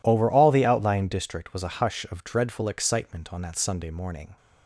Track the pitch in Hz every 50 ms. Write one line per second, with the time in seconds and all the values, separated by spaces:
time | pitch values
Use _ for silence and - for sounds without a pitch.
0 | - 113 113 110 113 113 - 139 151 151 135 139 127 117 123 113 104 104 101 101
1 | 98 95 - 95 - - - 82 - - - 92 92 90 - - 123 107 - -
2 | - - - 90 _ - - 120 123 120 - - 110 104 101 - - - 117 113
3 | 110 _ - 85 82 - - 87 87 85 82 - - - 92 87 82 80 80 85
4 | 92 92 87 73 78 85 95 _ _ _ _ _ _